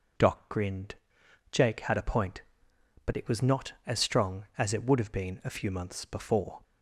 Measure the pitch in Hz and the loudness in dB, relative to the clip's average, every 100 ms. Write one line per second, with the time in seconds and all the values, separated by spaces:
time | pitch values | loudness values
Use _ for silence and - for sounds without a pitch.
0 | _ _ 101 - _ 113 101 95 98 - | _ _ 4 4 _ -4 -2 -4 -10 -16
1 | _ _ _ _ _ - 123 107 - 107 | _ _ _ _ _ 4 4 2 -2 0
2 | - 120 95 - - _ _ _ _ - | 2 0 0 -6 -18 _ _ _ _ -8
3 | - - - 110 127 135 - - - 110 | -4 -4 -2 0 2 2 -2 -12 -6 -2
4 | - 127 95 95 - - 107 107 117 135 | 2 2 2 -2 -10 -4 -2 0 2 2
5 | 104 98 92 92 - - 104 92 90 - | 2 -4 -6 -8 -10 -6 -4 -4 -6 -10
6 | - 104 - 110 87 - _ _ | -10 -10 0 0 0 -12 _ _